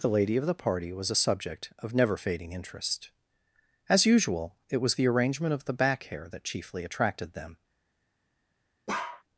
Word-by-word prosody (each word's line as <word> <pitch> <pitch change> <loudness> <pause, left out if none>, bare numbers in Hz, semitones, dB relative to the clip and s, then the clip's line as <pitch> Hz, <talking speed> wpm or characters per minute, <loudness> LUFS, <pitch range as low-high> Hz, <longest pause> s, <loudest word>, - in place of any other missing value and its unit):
The 125 - +2
lady 105 0 +2
of 130 +4 0
the 180 - +1
party 90 - -3
was 95 +1 -3
a - - -2
subject - - 0
of 115 +1 -9
never 125 -6 +4
fading 85 -2 -6
interest. 90 -1 -5 0.8
As 195 +2 +8
usual, 175 - +3
it 135 - 0
was 125 -3 +3
the 130 - +1
arrangement 135 +6 +2
of 145 -1 -4
the 135 - -3
back 130 +1 +2
hair - - -11
that - - -14
chiefly - - -7
attracted - - -2
them. 80 +2 -13
125 Hz, 165 wpm, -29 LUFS, 90-135 Hz, 0.8 s, As